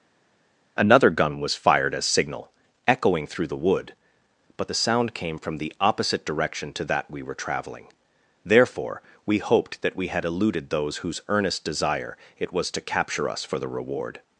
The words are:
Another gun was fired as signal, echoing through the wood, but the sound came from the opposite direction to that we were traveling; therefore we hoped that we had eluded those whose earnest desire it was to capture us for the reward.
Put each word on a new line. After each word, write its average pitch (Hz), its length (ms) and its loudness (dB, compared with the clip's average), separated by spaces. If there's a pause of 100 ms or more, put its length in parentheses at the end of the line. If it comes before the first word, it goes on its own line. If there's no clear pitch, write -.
(800)
Another 113 300 8
gun 76 300 0
was 71 160 -4
fired 69 400 2
as 65 100 -4
signal, 73 460 -2 (340)
echoing 90 400 2
through 80 220 -4
the 71 80 -6
wood, 76 380 0 (640)
but - 120 -6
the 95 60 -6
sound 117 400 0
came 80 240 -6
from 80 180 -6
the 76 240 -6
opposite 107 460 0
direction 76 480 -4
to 85 100 -6
that 73 260 -2
we 71 120 -10
were 65 120 -10
traveling; 65 520 -8 (580)
therefore 92 560 4 (240)
we 104 140 2
hoped - 420 2
that - 160 -2
we 90 120 -2
had 85 180 -2
eluded 85 420 0
those 73 300 -2
whose 85 320 -6
earnest 101 340 0
desire 76 540 -2 (200)
it - 140 -4
was 87 180 -2
to - 120 -6
capture 78 480 -2
us - 120 -8
for - 160 -6
the 67 100 -6
reward. 64 520 -8 (200)